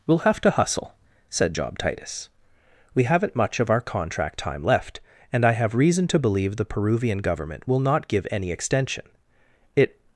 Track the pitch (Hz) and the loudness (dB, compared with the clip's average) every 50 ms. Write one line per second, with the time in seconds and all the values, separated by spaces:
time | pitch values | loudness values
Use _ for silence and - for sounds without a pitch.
0 | _ - 160 165 - 220 214 - - 208 - - 107 - - - - - _ _ | _ 2 2 4 4 2 0 4 2 2 4 4 0 0 -2 -6 -6 -10 _ _
1 | _ _ _ _ _ _ - - 101 85 80 80 67 60 - - - 82 62 - | _ _ _ _ _ _ -2 0 0 0 0 -4 -6 -6 -6 -4 -4 -4 -4 -4
2 | - - - - - - _ _ _ _ _ _ _ _ _ _ _ _ _ 139 | -12 -14 -14 -14 -14 -16 _ _ _ _ _ _ _ _ _ _ _ _ _ 0
3 | 123 117 165 175 - - - 123 110 110 - - 120 113 110 120 - - - 101 | 2 4 2 0 0 0 0 0 -2 0 0 -2 0 2 0 0 0 -4 -6 -4
4 | 82 80 - - 78 76 - - - 82 69 71 73 98 127 104 - - _ - | -4 -4 -4 -4 -4 -4 -6 -8 -8 -6 -6 -4 0 2 0 0 0 -6 _ -18
5 | - _ _ - - _ - 120 117 117 113 110 120 110 113 117 139 170 175 185 | -20 _ _ -20 -12 _ -2 2 2 2 2 2 -2 0 2 4 4 4 4 2
6 | 180 170 - 165 131 110 98 98 95 95 104 113 104 - - 107 101 107 113 117 | 0 0 0 2 2 2 2 2 0 -2 -2 -4 -6 -4 -2 -2 0 2 0 2
7 | 127 117 101 98 95 95 85 78 78 80 78 58 - 123 127 131 135 135 143 156 | 0 -2 -2 -2 -2 -2 -2 -2 -6 -10 -10 -10 -2 0 0 2 2 2 0 0
8 | - - 113 98 87 - - 101 95 90 82 - - - - 131 135 - - - | 0 0 -2 -2 0 -2 -4 -4 -4 -4 -6 -6 -2 -2 0 0 0 -2 -6 -10
9 | - _ _ _ _ _ _ _ _ _ _ _ _ _ _ 143 131 - - _ | -10 _ _ _ _ _ _ _ _ _ _ _ _ _ _ 4 4 4 2 _
10 | _ _ _ | _ _ _